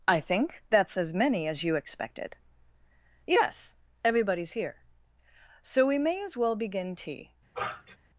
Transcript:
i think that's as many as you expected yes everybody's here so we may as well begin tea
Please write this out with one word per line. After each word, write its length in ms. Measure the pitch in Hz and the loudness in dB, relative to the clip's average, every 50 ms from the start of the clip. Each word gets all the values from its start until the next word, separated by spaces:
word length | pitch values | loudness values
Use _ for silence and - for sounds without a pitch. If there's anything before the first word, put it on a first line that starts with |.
| - | 4
i 120 | - 180 160 | 2 2 2
think 440 | - - 180 196 285 339 - - _ - | 2 0 0 0 0 -2 -4 -14 _ 4
that's 260 | 220 208 185 - - | 4 4 4 4 0
as 160 | 190 170 160 160 | -2 -2 0 0
many 340 | 185 233 294 247 175 156 | 2 2 2 2 0 -2
as 160 | 156 156 139 165 | -2 -2 -2 0
you 120 | 170 160 | 0 0
expected 600 | 147 - - - - 110 117 _ - - - - _ _ - _ _ - - _ _ - _ _ _ _ _ - _ _ | 0 -2 -6 -8 -8 -8 -10 _ -10 -10 -10 -12 _ _ -20 _ _ -20 -20 _ _ -20 _ _ _ _ _ -20 _ _
yes 480 | - 349 403 392 - - - - - - _ - _ _ _ - | 2 2 4 4 2 -2 -6 -8 -8 -10 _ -20 _ _ _ 0
everybody's 500 | 233 226 233 220 196 185 175 170 165 - | 2 4 4 2 2 0 -2 -4 -6 -4
here 240 | 233 185 135 - - - - _ _ _ _ _ _ _ _ - - - - - - | -4 -6 -6 -6 -12 -20 -20 _ _ _ _ _ _ _ _ -20 -20 -20 -20 -20 -10
so 240 | - - - 262 262 | -6 0 4 4 4
we 140 | 269 277 285 | 4 4 2
may 240 | 285 320 359 381 403 | 2 0 0 -2 -6
as 120 | 381 - | -8 -2
well 200 | 247 233 233 226 | 0 0 0 0
begin 400 | 208 226 208 185 190 180 185 180 | -2 -4 -4 -4 -4 -4 -4 -6
tea 400 | - - 160 143 - - - _ _ _ _ _ - - - - - - - - _ _ _ _ | -6 -8 -8 -10 -12 -14 -20 _ _ _ _ _ -6 -6 -6 -8 -12 -16 -20 -20 _ _ _ _